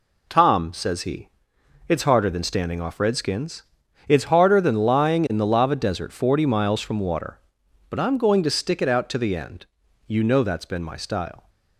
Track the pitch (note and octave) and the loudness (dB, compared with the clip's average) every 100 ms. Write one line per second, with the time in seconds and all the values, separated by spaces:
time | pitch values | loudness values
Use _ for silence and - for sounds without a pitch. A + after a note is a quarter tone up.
0 | _ _ _ D#3+ E3+ G2 E2 - G2+ F2 | _ _ _ 4 4 4 0 -6 -4 -4
1 | F#2 - - _ _ _ _ _ - E3 | -6 -10 -14 _ _ _ _ _ -4 -2
2 | D3 B2 G2+ F2 E2+ G2+ F2 E2+ E2+ - | 4 2 2 -4 -4 -4 -4 -4 -8 -2
3 | G#2 A#2+ - G2 D#3 - _ _ _ _ | -2 -2 -4 -6 -8 -12 _ _ _ _
4 | - D3 - E3 F#3 G3+ E3+ A2 A2 C3+ | 2 2 4 4 6 4 2 2 2 2
5 | D3+ E3 D#3+ G#2+ G#2+ A2+ C3 C#3+ A2+ F2 | 2 0 0 0 2 2 2 0 -2 -4
6 | E2+ - B2 C#3+ D3+ A2 G#2 G#2+ - G#2+ | -8 -4 0 2 2 2 0 -2 -4 -4
7 | F#2 D#2+ - - _ _ _ _ _ G#2+ | -2 -4 -6 -16 _ _ _ _ _ -4
8 | G3 C4+ A3+ G3+ D3+ - - F3 D3+ B2 | -2 0 2 2 2 -2 -4 -2 0 0
9 | - C3 A#2 F2 B1+ F#2 - _ _ _ | -2 -4 -2 -4 -6 -16 -20 _ _ _
10 | - G#2+ A2 C3+ G#2 E2 - F2+ E2 - | -4 -2 2 2 0 -4 -6 -8 -8 -12
11 | - G2+ E2 - _ _ _ | -8 -6 -6 -12 _ _ _